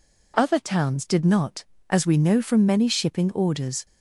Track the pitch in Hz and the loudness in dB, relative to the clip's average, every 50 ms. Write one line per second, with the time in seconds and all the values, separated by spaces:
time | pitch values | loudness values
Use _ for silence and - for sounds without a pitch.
0 | _ _ _ _ _ _ - 220 262 - 339 302 _ - 196 180 147 135 131 139 | _ _ _ _ _ _ 0 0 0 2 0 -2 _ -2 -2 0 0 0 -2 -4
1 | - _ 185 170 156 170 202 202 147 123 _ - - _ - - _ _ - 185 | -2 _ -2 2 2 2 2 2 0 -4 _ -16 -20 _ -20 -20 _ _ -2 0
2 | - 170 160 151 151 170 202 247 233 - 247 220 202 196 196 208 233 240 - - | 2 2 2 2 4 2 2 0 0 0 2 2 2 2 2 2 0 0 -2 -2
3 | - 165 - - 175 185 - - 190 180 156 143 135 131 127 - - _ _ _ | -4 -4 -2 -2 -4 -2 -2 -2 -2 -2 -2 -4 -6 -6 -8 -10 -12 _ _ _